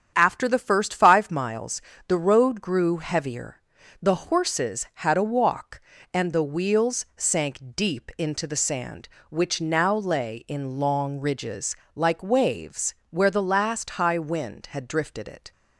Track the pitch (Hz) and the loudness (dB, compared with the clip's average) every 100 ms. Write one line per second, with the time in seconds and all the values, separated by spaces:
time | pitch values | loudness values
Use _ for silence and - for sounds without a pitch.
0 | _ - 175 - 254 240 - 196 214 - | _ 2 2 2 0 0 2 0 0 6
1 | 190 196 208 156 123 113 - - - - | 8 8 4 -4 -4 -6 -8 -10 -12 -20
2 | - 180 175 220 254 220 180 185 175 170 | -2 0 4 6 4 0 -2 0 2 0
3 | 160 175 143 120 120 - _ _ - - | -2 -2 -2 -10 -12 -18 _ _ -20 -2
4 | 190 185 - 339 359 - 120 95 - - | 0 0 0 0 0 -2 -4 -4 -10 -4
5 | 165 160 214 240 226 - - - _ - | 0 2 2 2 2 0 -12 -20 _ -20
6 | - 180 180 160 147 156 190 214 233 247 | -4 -2 0 0 0 -2 2 2 2 -2
7 | - - - 170 147 - 131 120 190 135 | -10 -6 -2 0 -2 -6 -12 -2 -2 -2
8 | - - 151 147 151 147 - 135 123 85 | -8 -6 -4 -4 -6 -4 -2 -4 -6 -12
9 | - - _ 156 175 - 160 160 180 214 | -18 -20 _ -2 -2 -2 0 2 2 0
10 | 190 156 117 113 - 143 135 135 143 143 | 0 -2 -2 -10 -8 -6 -6 -2 0 0
11 | 139 139 143 139 117 104 - - _ - | -2 -4 -4 -4 -6 -8 -8 -10 _ -2
12 | 165 165 190 254 214 98 78 - - - | -2 -2 0 2 2 -2 -10 -8 -8 -8
13 | _ 165 196 196 185 196 214 226 - - | _ 2 2 2 0 0 0 -6 -8 -2
14 | 175 170 151 165 117 - - 143 123 160 | 0 0 -2 -4 -4 -10 -10 -10 -4 -4
15 | 143 - 104 - - _ _ | -4 -8 -12 -16 -20 _ _